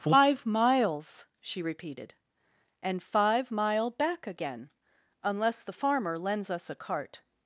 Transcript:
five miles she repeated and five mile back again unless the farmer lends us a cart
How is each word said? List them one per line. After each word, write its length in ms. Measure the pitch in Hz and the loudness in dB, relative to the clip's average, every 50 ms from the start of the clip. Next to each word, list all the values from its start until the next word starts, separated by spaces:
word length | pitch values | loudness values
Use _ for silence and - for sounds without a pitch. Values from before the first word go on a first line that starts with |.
five 460 | - - 262 277 277 285 285 - - | 4 6 6 8 8 6 4 0 -2
miles 800 | 220 214 220 226 247 262 262 240 180 156 147 160 - - - - _ _ _ | -2 2 4 4 4 4 4 2 2 0 -4 -8 -14 -18 -20 -20 _ _ _
she 220 | - - - 190 | -12 -10 -8 -4
repeated 540 | 165 165 156 160 - 156 139 - - - - _ _ _ _ _ _ _ _ _ _ _ _ _ | -4 -4 -6 -6 -10 -12 -10 -10 -12 -14 -16 _ _ _ _ _ _ _ _ _ _ _ _ _
and 220 | - 190 185 185 - | -4 -4 -4 -4 -6
five 480 | - - 214 208 214 220 247 262 - | 0 2 2 4 4 2 2 0 -2
mile 400 | 226 214 214 214 214 220 226 240 | -2 -2 0 2 2 0 0 -2
back 340 | 233 - 285 330 349 339 - | -2 -2 -2 -2 -2 -4 -8
again 460 | 208 175 - 165 143 127 117 123 147 _ _ _ _ _ _ _ _ _ _ - | -12 -8 -6 -6 -6 -6 -8 -14 -16 _ _ _ _ _ _ _ _ _ _ -4
unless 400 | 202 202 202 220 226 226 - - | -4 -2 0 0 0 -2 -2 -12
the 80 | - | -14
farmer 460 | 185 - - 277 285 269 214 170 165 | -8 -2 0 0 0 0 0 -2 -4
lends 320 | 165 180 196 208 214 196 - | -4 -2 -2 -2 -4 -4 -4
us 220 | 185 175 - - | -6 -6 -6 -10
a 40 | 147 | -12
cart 460 | _ - - 185 151 135 - - - _ _ _ _ _ | _ -6 -6 -4 -4 -6 -8 -16 -20 _ _ _ _ _